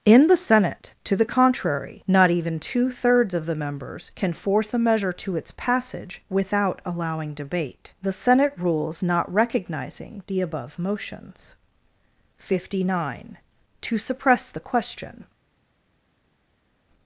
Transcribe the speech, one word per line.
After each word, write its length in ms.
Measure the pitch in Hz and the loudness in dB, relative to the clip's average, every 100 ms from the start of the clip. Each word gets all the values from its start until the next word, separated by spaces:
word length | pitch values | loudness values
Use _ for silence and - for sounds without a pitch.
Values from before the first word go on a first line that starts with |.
In 200 | - 233 | 8 8
the 120 | 311 370 | 8 4
Senate, 560 | - 220 175 - - _ | 6 4 4 -4 -18 _
to 120 | - | -4
the 140 | 190 226 | 0 0
contrary, 720 | 247 254 247 180 143 - - - | 4 4 2 -2 -4 -6 -8 2
not 240 | 185 180 | 4 6
even 280 | 175 165 165 | 4 0 -4
two 300 | - 240 247 | -2 0 -2
thirds 460 | 247 240 247 220 | 0 2 4 2
of 100 | 175 | -2
the 100 | 156 | -2
members 540 | 156 147 143 123 - - | -4 -4 -6 -8 -12 -14
can 180 | - 185 | -4 -4
force 400 | 165 202 202 214 | -2 0 0 0
a 60 | 240 | 0
measure 340 | 233 220 196 | 2 2 0
to 220 | 175 - | -4 -4
its 180 | 170 - | -4 -6
passage 680 | - - 254 - - 175 - _ | -6 0 0 -2 -12 -12 -16 _
without 540 | 190 190 202 196 - | -2 0 0 0 -2
allowing 520 | 185 175 165 160 151 | -6 -4 -4 -4 -6
debate, 580 | 147 139 175 147 - - _ | -8 -6 -4 -4 -8 -20 _
the 100 | 196 | -6
Senate 420 | 190 - 254 277 226 | -2 4 4 4 0
rules 460 | 175 160 151 170 | 0 0 -2 -2
not 280 | 175 175 - | 0 0 0
recognizing 920 | 185 240 254 180 151 135 - - 202 | 0 2 0 -4 -8 -8 -12 -14 -14
the 160 | - 190 | -6 -4
above 380 | 175 151 127 - | -2 -4 -8 -6
motions. 760 | 180 208 - 90 95 - - _ _ _ _ _ _ _ _ _ | -4 -4 -6 -12 -16 -20 -20 _ _ _ _ _ _ _ _ _
Fifty 500 | - 185 - 190 185 | -2 -2 -2 -2 0
nine. 480 | 185 147 117 - - _ _ _ _ | 0 -4 -8 -14 -20 _ _ _ _
To 180 | - 220 | -6 -4
Suppress 500 | - 262 277 247 - | -4 -2 2 2 0
the 120 | - | -12
Question. 640 | - 240 - - - - - _ _ _ _ _ _ _ _ _ _ _ _ _ _ _ _ _ | -2 -2 -2 -10 -12 -16 -20 _ _ _ _ _ _ _ _ _ _ _ _ _ _ _ _ _